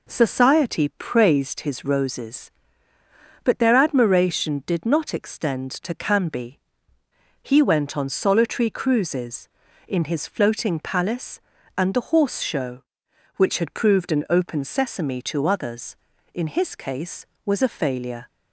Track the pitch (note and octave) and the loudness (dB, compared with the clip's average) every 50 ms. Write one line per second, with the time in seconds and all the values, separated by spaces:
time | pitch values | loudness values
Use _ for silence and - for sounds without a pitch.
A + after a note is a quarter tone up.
0 | _ - - - A#3+ - - - B3 B3+ D4 D#4+ C#4+ A3+ - - D3 D3 _ _ | _ -18 2 2 2 2 4 4 4 6 6 4 2 0 0 -2 -2 -2 _ _
1 | - - - A#3 A3 F#3 D3 C#3 C#3 - - - - D3+ C3 - - C#3 C#3+ C#3 | -12 0 2 4 6 6 4 2 0 -4 -10 -6 -6 -6 -6 -4 -2 -2 0 0
2 | C3+ C3 - - A#2 A2 A#2 - - - _ _ _ _ _ _ _ _ _ _ | 0 -2 -4 -8 -10 -10 -12 -16 -20 -20 _ _ _ _ _ _ _ _ _ _
3 | _ _ _ _ - - - _ _ - - _ A#3 A3+ A#3 B3+ C#4+ D#4 - C4 | _ _ _ _ -20 -20 -20 _ _ -2 0 _ 4 4 6 6 4 4 4 4
4 | A#3 G3+ F#3 F3+ F#3 F3+ - - - D#3 D3 C#3+ - - F3 E3 - A3+ C4+ D#4+ | 4 6 4 4 4 2 0 -4 -4 -2 -4 -4 -2 -2 -4 -2 0 0 0 0
5 | D3+ - - - - - - - - D3 C3+ C3 C3 C3 - - - - E3+ _ | 0 -2 -8 -8 -8 -10 -10 -6 -4 -4 -4 -4 -6 -8 -10 -12 -10 -10 -10 _
6 | - - G#3 G3+ F#3 D#3+ - B2+ A#2+ A#2+ C3+ _ _ _ _ _ _ _ _ _ | -2 0 0 0 0 -2 -4 -6 -8 -8 -14 _ _ _ _ _ _ _ _ _
7 | _ _ _ _ _ _ _ _ _ - C4+ D4 C#4+ G#3 E3 D3+ D3 C3+ - D3+ | _ _ _ _ _ _ _ _ _ 4 4 4 6 6 4 2 2 -2 -4 -4
8 | C#3 C#3 - - - G3+ G3 G#3+ A#3 - - - A#3+ A3 _ - - C4 B3+ A#3 | -4 -4 -6 -2 2 2 4 4 2 0 0 -2 -2 -2 _ -4 0 0 2 2
9 | F#3 - - C3 B2 A#2+ - - - _ _ _ _ _ _ _ _ - - F3 | 0 -2 -4 -6 -6 -8 -10 -14 -16 _ _ _ _ _ _ _ _ -4 -2 -2
10 | E3 C#3 E3+ D#3 - - _ - G#3 G#3+ G#3+ - - A3 E3+ D#3 - - - F3+ | 0 0 -4 -6 -6 -10 _ 2 2 2 2 0 -2 -4 -4 -4 -6 -2 -2 -2
11 | F3+ G3 A#3+ B3 - - - - _ _ _ _ _ _ _ - F#3 F#3 F#3+ B3 | 0 0 -4 -6 -8 -16 -18 -20 _ _ _ _ _ _ _ -2 -2 0 0 -2
12 | - - - E4 D4+ - - - - - - C#3 B2+ B2 B2 B2+ _ _ _ _ | -2 2 2 4 4 2 -2 -8 -6 -4 -4 -4 -4 -6 -10 -14 _ _ _ _
13 | _ _ _ _ _ _ _ - F#3+ F3+ - - E3+ - _ - - G#3+ G3+ F#3+ | _ _ _ _ _ _ _ 0 0 0 2 -4 -4 -6 _ 0 2 4 4 2
14 | F3 - D#3 D3 - - E3+ F3+ F3+ - - D3 C#3 - - - D#3+ - - - | 2 0 -2 -2 0 2 2 2 2 0 -4 -6 -6 -4 -2 -4 -4 -2 -4 -6
15 | E3 C3+ C3 B2+ - - - D3 C#3 E3+ G3+ F#3 D3+ B2 A#2 A#2 - - - _ | -4 -4 -4 -6 -8 -4 -4 -2 0 0 0 -2 -4 -10 -10 -10 -14 -18 -18 _
16 | _ _ _ _ _ _ _ - E3 D#3 - E4 F#4 - - - - C#3 C3 C3 | _ _ _ _ _ _ _ -6 -6 -2 -2 -2 -4 -4 -6 -10 -8 -8 -8 -6
17 | E3+ - - - - _ _ _ _ G3+ G3+ F#3+ C4+ B3 - - D#3 C#3+ C3 B2+ | -8 -12 -12 -18 -20 _ _ _ _ -4 0 0 0 -2 -2 -2 -2 -2 -2 -2
18 | B2 B2 A#2+ A#2 A#2 _ _ _ _ _ | -6 -8 -8 -10 -12 _ _ _ _ _